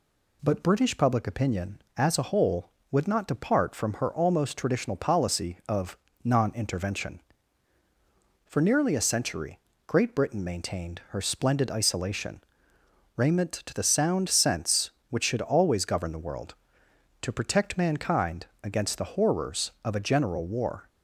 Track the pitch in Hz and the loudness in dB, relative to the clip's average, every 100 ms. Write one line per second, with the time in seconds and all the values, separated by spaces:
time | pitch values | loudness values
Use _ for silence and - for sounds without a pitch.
0 | _ _ _ _ 143 147 165 208 254 - | _ _ _ _ -2 0 2 2 2 4
1 | 135 123 107 - 135 101 90 104 _ - | 2 2 -2 -2 0 0 -4 -10 _ 0
2 | 147 156 131 208 120 87 - _ _ 135 | 0 2 0 2 2 2 -6 _ _ 0
3 | 202 214 190 117 - - 90 - 107 101 | 0 -2 -2 -6 2 2 2 -2 -4 0
4 | 127 - 175 165 139 - 131 123 - 95 | -2 2 2 2 0 -2 -2 -2 -4 -4
5 | - 170 110 - 87 87 - 104 92 - | 0 2 2 0 -4 -8 -4 -2 -4 -10
6 | _ _ 123 120 107 117 107 90 98 101 | _ _ 2 4 2 -2 -4 -2 -2 -4
7 | - 90 _ _ _ _ _ _ _ _ | -8 -12 _ _ _ _ _ _ _ _
8 | _ _ _ _ _ 147 175 277 277 135 | _ _ _ _ _ 2 4 4 2 0
9 | - 120 117 85 73 - _ _ - 160 | 0 0 -2 -6 -10 -12 _ _ 0 2
10 | 233 - 135 107 90 87 - 95 85 85 | 2 0 0 -2 -4 -6 -6 -6 -6 -10
11 | - 101 - - 131 139 131 110 104 87 | -8 -6 -4 0 0 2 0 0 0 0
12 | 90 104 - 101 _ _ _ _ _ _ | -4 -4 -8 -12 _ _ _ _ _ _
13 | _ - 135 175 175 - - - - - | _ 0 2 2 0 -6 -10 -2 0 2
14 | 156 185 185 - 147 92 - - - _ | 2 2 2 2 2 0 0 0 -2 _
15 | _ 117 - 117 - 147 185 104 - 92 | _ -2 0 -2 2 4 4 2 2 0
16 | 85 80 80 65 - - _ _ _ _ | -2 -6 -6 -8 -10 -18 _ _ _ _
17 | _ _ - - 120 202 202 - 175 151 | _ _ -6 -4 2 2 2 0 0 0
18 | - 156 87 85 - _ 104 107 101 - | 0 0 0 -4 -12 _ -4 -2 -2 -4
19 | 95 - 214 98 76 - - _ - 104 | -4 0 2 2 -2 -4 -8 _ -4 -4
20 | 104 139 117 85 85 117 107 - - _ | 0 2 2 -2 -4 -2 -4 -6 -16 _